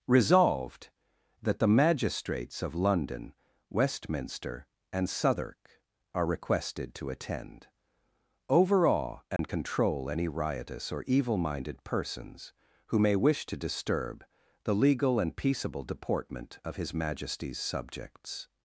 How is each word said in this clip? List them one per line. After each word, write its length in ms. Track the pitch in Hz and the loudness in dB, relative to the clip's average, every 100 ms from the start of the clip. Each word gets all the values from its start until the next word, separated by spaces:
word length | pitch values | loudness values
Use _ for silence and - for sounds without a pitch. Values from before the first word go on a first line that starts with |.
| - | 6
"Resolved, 800 | 127 107 185 147 69 64 - - _ _ _ _ _ | 6 8 6 6 2 -4 -10 -20 _ _ _ _ _
That 180 | 110 104 | -2 2
the 80 | 107 | 6
magistrates 920 | 113 156 147 113 - - 67 64 - | 6 6 2 0 -2 -6 -6 -6 -6
of 120 | 80 | -4
London, 600 | 80 95 95 69 62 57 _ _ _ _ | 0 2 2 0 -6 -10 _ _ _ _
Westminster, 960 | 98 135 - - 76 62 - 71 62 - _ _ | 0 0 -2 -4 -4 -4 -8 -8 -8 -14 _ _
and 160 | 92 92 | -2 -2
Southwark, 720 | - 139 92 58 - _ _ _ _ _ | 0 0 0 -4 -10 _ _ _ _ _
are 120 | 92 85 | -2 0
requested 680 | 82 - 104 - - 64 - | -2 0 -2 -2 -8 -8 -8
to 140 | 69 | -8
attend; 580 | 65 - 76 52 53 - _ _ _ _ _ _ _ - | -8 -6 -6 -6 -16 -20 _ _ _ _ _ _ _ 2
overawe 720 | 143 185 196 160 92 62 55 _ | 4 4 4 4 4 0 -8 _
and 180 | 90 78 | -6 -2
control 640 | 85 71 - 110 73 67 | -4 -2 2 2 2 -2
any 180 | 76 85 | -2 -2
riotous 640 | 73 76 67 62 64 - | -2 -2 -4 -6 -10 -6
or 120 | 76 - | -6 0
evil 300 | 131 123 101 | 0 2 0
minded 460 | 80 71 73 67 | 0 -2 -6 -10
persons 680 | - 107 - 64 52 - - _ _ _ _ | -4 -4 -4 -8 -12 -14 -18 _ _ _ _
who 120 | 110 | 4
may 160 | 107 101 | 4 6
wish 300 | 127 147 - | 4 2 -4
to 120 | 73 | -6
disturb 680 | 82 - - 80 60 55 - _ _ _ | -6 -4 -2 -2 -2 -10 -18 _ _ _
the 120 | - 104 | -2 2
legal 440 | 143 127 135 120 | 4 4 2 2
and 160 | 85 - | 0 0
peaceable 480 | 139 135 80 67 | -2 -2 -4 -6
deportment 760 | 65 80 - 82 - 64 58 - | -8 -8 -2 -2 -2 -10 -10 -10
of 120 | 82 80 | -10 -6
his 180 | 82 | -4
majesty's 640 | 80 80 76 71 - 71 62 | -2 -4 -4 -8 -6 -8 -6
subjects." 920 | - 71 57 67 55 _ - - - _ | -6 -6 -6 -12 -12 _ -14 -14 -14 _